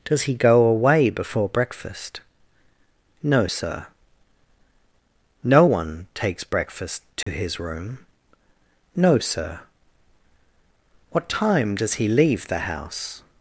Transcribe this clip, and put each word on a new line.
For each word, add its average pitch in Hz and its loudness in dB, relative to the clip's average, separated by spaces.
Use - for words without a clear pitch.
'Does 151 0
he 135 -4
go 120 6
away 117 4
before 101 -2
breakfast?' - -6
'No, 139 2
sir.' - -8
'No 139 8
one 85 2
takes - -4
breakfast - -6
to - -8
his 85 -6
room?' 87 -10
'No, 175 4
sir.' 82 -6
'What - -4
time 135 0
does 107 -2
he 107 0
leave 123 2
the 85 -4
house?' - -10